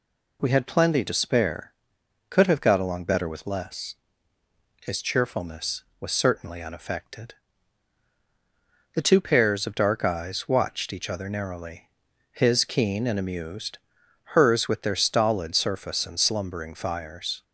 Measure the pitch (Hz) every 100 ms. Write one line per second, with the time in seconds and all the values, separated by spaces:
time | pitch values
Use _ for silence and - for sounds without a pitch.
0 | _ _ _ _ 131 135 - - 165 151
1 | - - - 123 92 78 - _ _ _
2 | _ _ _ - 185 151 117 95 92 87
3 | 87 92 85 80 - 98 87 - - -
4 | _ _ _ _ _ _ _ _ - -
5 | - 131 123 107 85 80 - - _ _
6 | 95 - 131 - 92 87 82 82 - 85
7 | _ - 113 - _ _ _ _ _ _
8 | _ _ _ _ _ _ _ _ _ -
9 | - 190 - 139 110 101 - 104 104 110
10 | 98 85 87 92 - 127 - - - 92
11 | - 90 98 104 98 87 85 82 _ _
12 | _ _ _ - 123 120 - - 107 101
13 | 123 101 92 90 80 101 - - _ _
14 | _ _ - - 131 113 - 107 107 95
15 | - 120 110 107 82 85 110 95 - -
16 | 87 85 - 107 95 90 80 82 95 85
17 | 80 85 - - _